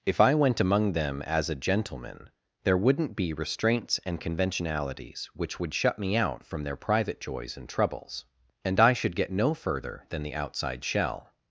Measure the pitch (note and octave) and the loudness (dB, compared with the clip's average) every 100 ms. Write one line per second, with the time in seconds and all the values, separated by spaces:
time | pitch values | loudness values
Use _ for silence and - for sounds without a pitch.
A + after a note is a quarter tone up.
0 | - - A2+ D3+ C#3 A#2+ F#2 G2+ G#2+ E2 | 0 6 6 6 4 4 4 4 4 2
1 | D2 C#2 D2 D#2+ D#2 D2 - G2 G#2 C2 | 0 -2 0 0 0 -2 0 0 0 -8
2 | A1+ G1+ G1+ _ _ _ G2+ F#2 A2 C#3 | -10 -14 -18 _ _ _ 2 4 4 2
3 | D#3 G2+ F2 D2+ D2+ - A2+ A#2+ - - | 0 -2 -2 -2 -6 0 2 0 -2 -6
4 | F#2 E2 - E2 F#2 - E2 D#2 C#2+ C2+ | -4 -4 -2 0 0 0 -2 -2 -4 -6
5 | A#1+ - - - E2+ - E2+ - B2+ - | -12 -14 -14 -6 -6 -4 -4 0 0 0
6 | G2 A2 F2+ A#1 - D#2 D2 C#2 - G#2+ | -2 0 0 -2 -6 -6 -4 -6 0 2
7 | F#2+ - - B1+ A#1+ - B1+ - G2+ A#1+ | 2 -4 -6 -6 -8 -12 -8 0 0 0
8 | - - - _ _ _ G2 F#2+ A#2 B2 | -10 -16 -16 _ _ _ 0 6 6 6
9 | A2 F2 F#2 F#2+ B2 D#3+ - C#2 C2 G1+ | -2 0 -2 0 0 0 -4 -4 -6 -10
10 | _ D#2 D2 C#2 C#2+ - C#2 B1+ - G#2 | _ -6 -6 -4 -6 -4 -6 -4 -2 0
11 | F2+ - - _ _ | 0 -4 -14 _ _